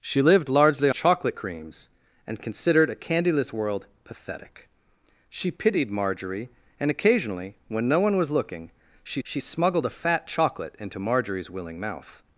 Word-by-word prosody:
She 140 - +1
lived 160 0 +6
largely 145 0 +5
chocolate 175 +6 +2
creams 80 -6 -11 0.4
and 110 0 -8
considered 160 +8 +3
a - - -7
candyless 165 -5 0
world 105 -3 -4 0.2
pathetic. - - -14 0.6
She 180 - -3
pitied 185 - +1
Marjorie, 100 +2 -4 0.3
and 145 - +1
occasionally, 105 - +1
when 115 +2 -2
no 155 +6 +4
one 205 0 +3
was 175 -5 +1
looking, 85 - -3 0.3
she - - -5
she - - -5
smuggled 170 -1 0
a - - -2
fat 170 -1 -1
chocolate 160 -1 -1
into 100 -2 -9
Marjorie's 100 -5 -2
willing 85 -2 -10
mouth. 105 -1 -9
130 Hz, 150 wpm, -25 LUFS, 100-165 Hz, 0.6 s, lived